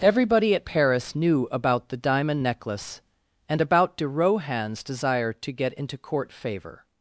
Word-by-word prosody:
Everybody 220 0 +5
at - - -4
Paris 130 -5 +1
knew 155 -5 +2
about 125 -1 0
the 130 - -7
Diamond 140 +2 0
Necklace, 115 -5 -5 0.5
and 155 +1 +2
about 175 +3 +4
de 155 - -2
Rohan's 140 - 0
desire 125 -4 -1
to 115 +6 -9
get 130 -1 -3
into 140 0 -8
court 135 +1 -5
favor. 105 - -9
140 Hz, 155 wpm, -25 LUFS, 125-160 Hz, 0.5 s, Everybody